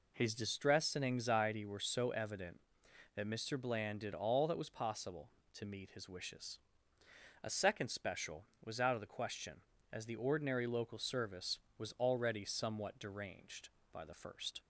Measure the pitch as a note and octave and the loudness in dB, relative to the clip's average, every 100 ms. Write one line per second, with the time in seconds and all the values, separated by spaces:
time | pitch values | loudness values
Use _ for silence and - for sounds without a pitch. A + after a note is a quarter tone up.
0 | _ - A#2 A#2 A2 - C#3+ D3+ - D3+ | _ 0 0 2 -2 2 6 6 6 2
1 | C3 B2 A#2 A2 G#2+ G#2+ G#2 G2+ - - | 2 2 4 6 4 2 -4 -4 -2 2
2 | B2 - G#2+ G2+ F2 - _ _ - - | 2 0 -2 -4 -6 -10 _ _ -20 -20
3 | - - G#2 A2+ - C3+ B2 A2+ G#2+ G#2 | -10 -4 -2 -2 0 -2 2 2 2 0
4 | G#2 E2 G#2 B2+ D#3+ D3 D#3 - A#2 G#2+ | -2 0 4 6 6 2 -4 0 0 0
5 | - E2+ D2 - _ - G#2 G2 F#2+ G2 | -6 -8 -12 -20 _ -8 -6 -6 -10 -12
6 | F#2 F2+ - - - - _ _ _ _ | -10 -8 -8 -8 -12 -12 _ _ _ _
7 | - - - - - - F#3+ G#3+ B2+ - | -20 -20 -20 -10 -4 4 4 4 -4 -2
8 | G#2+ F2+ - D#2 - _ A2+ A2 B2 A#2+ | -2 -2 -4 -8 -12 _ -8 2 2 2
9 | G2+ - A2+ - - C#2+ _ _ _ A2+ | -4 -4 -4 -4 -8 -10 _ _ _ -8
10 | A2 A#2 B2+ D#3 D3 B2+ A#2+ A#2+ A#2 A2 | -6 -2 0 2 2 2 2 0 -2 -4
11 | - B2+ A2 F2+ - - - - A2 - | -2 0 -2 -4 -6 -6 -8 -8 -8 2
12 | B2 B2+ A#2+ G#2+ F#2+ - A#2 G#2+ G2+ - | 2 4 2 0 -2 -2 0 0 -4 -6
13 | G#2+ G2+ G2 - - - - _ _ - | -8 -6 -8 -10 -14 -14 -14 _ _ -10
14 | D#2 D#2 - - - - | -10 -10 -12 -6 -6 -6